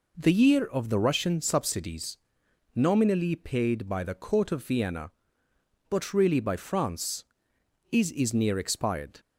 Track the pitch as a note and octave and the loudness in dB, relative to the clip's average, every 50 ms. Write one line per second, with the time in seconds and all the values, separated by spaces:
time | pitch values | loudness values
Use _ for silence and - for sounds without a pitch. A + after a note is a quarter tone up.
0 | _ _ _ F3 D3+ D#3+ F3 G3+ B3 C4+ C#4+ C#4 B3 - - C3 A#2 A2+ - G2 | _ _ _ 2 2 4 6 6 6 6 6 4 0 -2 -4 -4 -2 0 0 2
1 | G2+ C3 D3+ - - F3+ F3 D#3+ - - - D3 - - - F#2+ E2+ F2 E2 D#2+ | 2 2 2 0 -2 0 -2 -2 -2 0 -2 0 -2 -2 -4 -4 -6 -6 -10 -8
2 | - - - _ _ _ _ _ _ _ _ _ _ _ _ A#2 C3 E3+ G3 G#3+ | -10 -12 -12 _ _ _ _ _ _ _ _ _ _ _ _ 0 2 4 4 4
3 | A3 G#3 G3 F3+ F3 F3 E3 - _ - C3 B2 A#2+ A#2+ A#2+ A2 G#2+ G2 G2+ F#2 | 4 4 2 0 0 -2 -4 -4 _ -4 -2 0 2 0 0 -2 -4 -6 -4 -4
4 | F2+ F#2 F#2 _ - - - G#3+ G3+ - F3 C3+ - - B2+ B2 G#2+ F#2+ F2 E2 | -4 -6 -8 _ -4 0 0 0 2 0 -4 -6 -2 -2 0 0 0 -2 -4 -6
5 | D2+ E2+ _ _ _ _ _ _ _ _ _ _ _ _ _ _ _ _ G3+ F#3+ | -10 -12 _ _ _ _ _ _ _ _ _ _ _ _ _ _ _ _ -4 -4
6 | - - - G3 G3 F#3 D#3+ C3+ A2 G#2 F#2 F2+ - - - G3 D#3 G2 E2+ - | -4 -2 2 2 2 4 2 0 0 -2 -6 -6 -6 -4 -2 -2 -2 -2 -4 -6
7 | - - - - - _ _ _ _ _ _ _ _ _ _ _ _ _ - A#3 | -6 -8 -8 -8 -12 _ _ _ _ _ _ _ _ _ _ _ _ _ 0 0
8 | G#3+ E3 - - C3 A2+ A2+ A2+ A2 G#2+ G2+ F#2+ F2+ - - - - G#2+ F#2 D2+ | 0 0 0 -2 -2 0 2 2 2 2 0 0 -2 -4 -4 -2 -2 -2 -2 -4
9 | C#2+ C#2+ - - _ _ _ | -6 -10 -16 -20 _ _ _